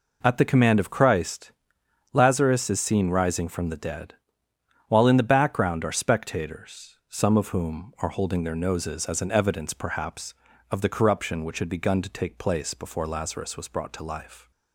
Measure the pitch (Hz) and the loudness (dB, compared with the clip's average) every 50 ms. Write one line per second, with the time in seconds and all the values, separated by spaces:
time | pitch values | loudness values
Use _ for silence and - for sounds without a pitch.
0 | _ _ _ _ - 123 123 - 139 - - 127 123 117 110 104 92 - - - | _ _ _ _ 0 0 2 4 2 4 6 6 6 6 6 4 2 -2 2 4
1 | 135 131 110 90 82 - - - - - _ _ _ _ _ _ _ _ _ _ | 6 6 6 4 2 -4 -8 -12 -16 -20 _ _ _ _ _ _ _ _ _ _
2 | _ _ - 135 - 131 131 135 143 131 127 123 - - 101 - - - 110 104 | _ _ 2 4 4 6 6 4 2 2 2 0 0 -2 -2 -2 0 0 2 2
3 | 95 90 90 92 92 90 85 - 85 82 - - 87 82 80 76 - 82 78 78 | 2 2 2 2 2 2 0 -2 -6 -6 -4 -4 -4 -4 -6 -6 -8 -8 -8 -10
4 | 80 - - _ _ _ _ _ _ _ _ _ _ _ _ _ _ _ 113 110 | -12 -16 -20 _ _ _ _ _ _ _ _ _ _ _ _ _ _ _ 4 6
5 | 120 127 127 127 117 117 135 135 143 143 - - 101 90 82 82 82 80 - - | 6 8 6 6 4 4 4 4 4 2 0 0 0 0 -2 -4 -6 -6 -6 -4
6 | - - 117 104 - - - 90 78 - - - - - - - - - _ _ | 0 0 0 0 0 -6 -6 -6 -6 -8 -10 -16 -16 -20 -20 -20 -20 -20 _ _
7 | _ _ - - - 104 107 107 98 - - 92 85 80 78 80 90 120 _ - | _ _ -4 0 2 4 4 2 2 0 -4 -4 -4 -4 -6 -10 -12 -16 _ -6
8 | - 85 - - 98 87 92 87 82 82 80 80 87 92 92 87 - - 76 78 | -6 -4 -2 -4 -2 -2 -2 -2 -2 -4 -4 -4 -2 -2 -2 -2 -4 -6 -8 -8
9 | - - 85 - 98 92 113 107 98 101 87 - 78 - - _ - 90 - - | -6 -6 -6 -6 -4 0 0 2 2 2 -2 -2 -8 -10 -10 _ -8 -6 -6 -6
10 | 78 80 _ - - - - _ _ _ _ _ _ _ 117 98 101 95 - - | -6 -8 _ -12 -16 -16 -18 _ _ _ _ _ _ _ -4 -2 -2 -2 0 2
11 | 113 107 101 - - - 87 80 78 80 - - 95 82 92 85 - 101 95 95 | 2 2 2 0 -4 -8 -6 -6 -6 -8 -6 -6 -6 -6 -6 -2 0 0 0 0
12 | 90 - - - 92 85 - _ - 101 87 78 71 - - _ - - - 87 | -2 -4 -6 -6 -6 -6 -8 _ -4 -2 -2 -2 -4 -8 -10 _ -14 -10 -6 -6
13 | 80 80 80 78 80 - - - 78 - - - 80 - - 87 80 - - - | -6 -4 -6 -6 -8 -8 -10 -10 -12 -12 -12 -14 -14 -8 -8 -8 -8 -8 -14 -14
14 | 78 80 78 78 - - - - _ _ _ _ _ _ | -12 -10 -10 -12 -12 -16 -20 -20 _ _ _ _ _ _